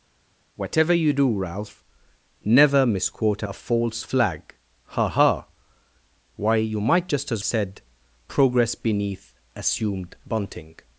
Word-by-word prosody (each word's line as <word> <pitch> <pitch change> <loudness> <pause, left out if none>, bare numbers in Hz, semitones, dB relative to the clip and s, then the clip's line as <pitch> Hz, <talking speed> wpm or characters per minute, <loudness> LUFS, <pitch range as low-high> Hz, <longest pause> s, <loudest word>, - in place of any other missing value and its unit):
Whatever 160 +2 +2
you 160 -4 +3
do, 140 -2 +3
Ralph, 100 0 -5 0.6
never 135 +4 +6
misquote 105 0 0
a 105 - -3
a 100 - -7
false 115 0 -2
flag! 105 -12 -1 0.3
ha, - - -1
ha! - - +3 0.9
Why, 110 +2 +1
you 110 -1 -1
might 170 - +2
just 145 -5 -2
as 105 -2 -3
said, 105 -5 -2 0.5
progress 125 -4 +3
beneath 100 -3 -3 0.2
assumed 95 -5 -2
bunting.'" 90 -7 -6
110 Hz, 120 wpm, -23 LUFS, 100-130 Hz, 0.9 s, never